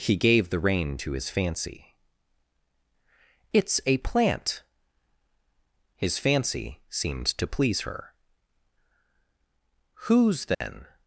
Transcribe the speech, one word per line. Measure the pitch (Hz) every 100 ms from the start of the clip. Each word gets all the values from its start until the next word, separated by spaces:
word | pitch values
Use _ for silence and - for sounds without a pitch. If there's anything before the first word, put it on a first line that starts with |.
He | -
gave | 95 113 117 90
the | 87
rein | 95 95 76 69
to | -
his | 67 -
fancy. | - 90 82 - - - _ _ _ _ _ _ _ _ _ _ _ _ _ _ _ _
"It's | 220 - - -
a | 135
plant!" | - 240 220 92 - - _ _ _ _ _ _ _ _ _ _ _ _ _ _
His | 113 -
fancy | 135 143 - - 110 - _
seemed | - 85 65 - -
to | -
please | - 131 -
her. | - - - _ _ _ _ _ _ _ _ _ _ _ _ _ _ _ _ _ _ - -
"Whose | 233 226 175 -
then?" | - - - - _